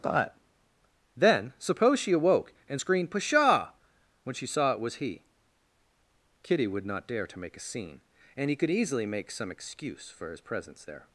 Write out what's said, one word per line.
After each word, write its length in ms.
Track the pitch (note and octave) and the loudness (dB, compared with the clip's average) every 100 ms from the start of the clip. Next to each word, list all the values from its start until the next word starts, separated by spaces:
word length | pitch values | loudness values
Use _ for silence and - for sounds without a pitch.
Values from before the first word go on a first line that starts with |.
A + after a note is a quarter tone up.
But, 360 | - D#3 G#2 _ _ _ _ _ _ _ _ | 2 0 0 _ _ _ _ _ _ _ _
then, 380 | - G3 D3 A#2 - | 4 4 4 -2 -8
suppose 400 | - E3 A#3+ C#4 | -4 4 4 4
she 120 | - | 2
awoke 420 | E3+ E3+ D#3+ - _ _ | 4 6 4 2 _ _
and 120 | C#3 | -6
screamed 320 | - F#3 E3+ | 0 0 0
pshaw! 600 | G#3 - D4+ C#4+ D3+ E2 _ _ _ _ _ | -4 2 4 6 4 0 _ _ _ _ _
when 100 | - | -10
she 120 | B2+ C3 | -10 -4
saw 260 | - C#3 | 0 2
it 80 | G#2+ | 0
was 160 | A#2 - | -4 -4
he 280 | C3+ D#2+ _ _ _ _ _ _ _ _ _ _ _ _ | -8 -8 _ _ _ _ _ _ _ _ _ _ _ _
Kitty 240 | - E3+ G#2+ | -2 0 2
would 200 | G2 G2 | -2 -4
not 220 | G2 - | -8 -6
dare 180 | A#2 F2+ | -6 -6
to 120 | F#2+ | -8
make 180 | F2 - | -12 -12
a 40 | |
scene, 400 | - B2+ F2 C2+ _ _ _ - | -12 -10 -10 -16 _ _ _ -6
and 140 | C#3+ | -4
he 60 | C#3+ | 0
could 140 | D#3+ | 0
easily 360 | G3 G#3+ B2+ G#2+ | 0 0 -2 -2
make 240 | G#2 - | -4 -8
some 200 | - G2+ | -10 -8
excuse 600 | E2 - - C#3 C#2 - | -10 -14 -10 -10 -10 -16
for 200 | - E2 | -14 -12
his 100 | D#2+ | -12
presence 440 | - G#2+ D#2 C#2+ | -8 -8 -8 -18
there. 220 | - D2 - | -16 -16 -16